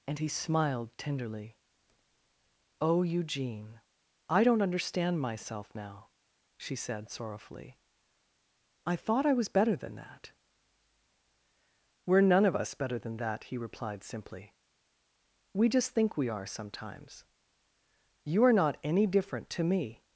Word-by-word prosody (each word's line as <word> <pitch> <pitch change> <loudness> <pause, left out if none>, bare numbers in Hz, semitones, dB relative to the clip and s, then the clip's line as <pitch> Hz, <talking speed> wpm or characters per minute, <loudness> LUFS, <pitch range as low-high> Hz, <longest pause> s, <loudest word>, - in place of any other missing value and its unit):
And 150 +1 -4
he 155 - -1
smiled 145 -8 -1
tenderly. 115 -6 -7 1.2
"Oh, 165 +3 +3
Eugene, 130 -10 -4 0.5
I 185 +7 +6
don't 235 -2 +5
understand 180 -2 0
myself 110 -4 -6
now," 100 -2 -12 0.5
she 135 - -7
said 110 -3 -6
sorrowfully. 110 -3 -11 1.1
"I 175 0 +1
thought 230 - 0
I 285 - +5
was 235 -5 0
better 210 +3 +3
than - - -11
that." - - -17 1.7
"We're 190 +2 +6
none 195 +1 +7
of 195 - +3
us - - -3
better 130 -3 -3
than 115 -1 -8
that," 110 -2 -4
he 125 - -7
replied 110 -3 -8
simply. 110 -1 -12 1.0
"We 220 +4 +5
just 255 +1 +2
think 220 -1 +1
we 140 -5 0
are 105 -4 -5
sometimes. 105 -1 -11 1.0
You 190 +11 +3
are 255 - +9
not 160 -10 +3
any 180 +8 +3
different 195 0 -1
to 170 - -2
me. 165 - -1
150 Hz, 130 wpm, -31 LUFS, -, 1.7 s, are